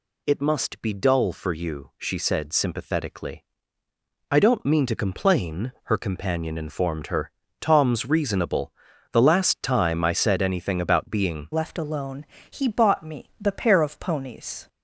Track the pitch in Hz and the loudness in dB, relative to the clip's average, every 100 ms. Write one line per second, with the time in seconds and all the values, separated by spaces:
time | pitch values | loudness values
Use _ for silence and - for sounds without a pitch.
0 | _ _ - 143 147 151 - - 113 101 | _ _ -2 0 0 0 -4 -6 -6 0
1 | 127 131 101 80 - 82 85 71 69 _ | 2 4 2 -2 -4 -2 -4 -6 -10 _
2 | - 90 - 87 73 - 92 85 - 87 | -6 -4 0 -2 -2 -2 -2 -4 -4 -4
3 | 78 - 73 73 _ _ _ _ _ _ | -4 -8 -10 -10 _ _ _ _ _ _
4 | _ _ _ 147 202 254 - 156 131 - | _ _ _ 4 4 2 2 0 0 0
5 | 101 - 196 165 85 80 123 _ - 107 | -2 0 2 2 0 -4 -6 _ -4 -2
6 | 104 92 95 85 80 80 78 - 87 78 | -2 -4 -2 -2 -2 -4 -6 -2 -2 -2
7 | 78 85 73 _ _ _ - 156 131 117 | -2 -4 -4 _ _ _ 2 4 4 0
8 | 120 160 131 98 85 73 69 _ _ _ | 0 -2 0 -2 0 -2 -4 _ _ _
9 | _ 117 135 180 185 - - 123 85 82 | _ 4 4 4 0 -4 -2 2 2 2
10 | 85 87 113 92 95 90 - 90 87 85 | 0 0 0 2 0 -2 -2 -2 2 2
11 | - 107 92 78 73 160 160 - 147 151 | 2 -2 -2 -2 -4 -6 -4 -6 -6 -6
12 | 135 135 - - - - 269 208 220 - | -6 -10 -14 -20 -20 -4 -2 2 2 2
13 | 156 151 - _ 202 - 240 180 151 - | -4 -12 -14 _ -4 0 4 4 4 -2
14 | - 151 135 - - - - _ | -4 -4 -4 -12 -14 -14 -16 _